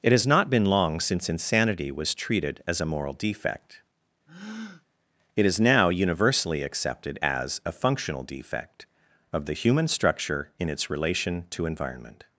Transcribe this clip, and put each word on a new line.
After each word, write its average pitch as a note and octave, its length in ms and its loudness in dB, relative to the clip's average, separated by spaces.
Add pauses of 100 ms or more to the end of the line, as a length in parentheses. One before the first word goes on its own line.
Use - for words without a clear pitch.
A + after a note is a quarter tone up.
It A#2 80 6
has A#2+ 140 6
not D3+ 240 4
been A#2+ 160 4
long F#2 360 4
since - 280 -2
insanity F2 640 0
was D2+ 220 -4
treated D2+ 520 -4
as E2+ 140 -2
a E2 60 0
moral D2 260 -4
defect. - 720 -6 (1500)
It G#2 80 4
is F#2+ 160 2
now A2+ 300 6
universally F2+ 720 0
accepted C#2 580 -6
as C2+ 460 -2
a E2+ 60 -4
functional B2+ 500 -2
defect - 640 -10 (460)
of D2+ 140 -2
the D#2 80 -4
human C#3+ 340 2
structure - 640 0 (100)
in E2+ 100 -2
its - 200 -6
relation E2+ 600 -2
to E2+ 140 -4
environment. B1+ 580 -8 (140)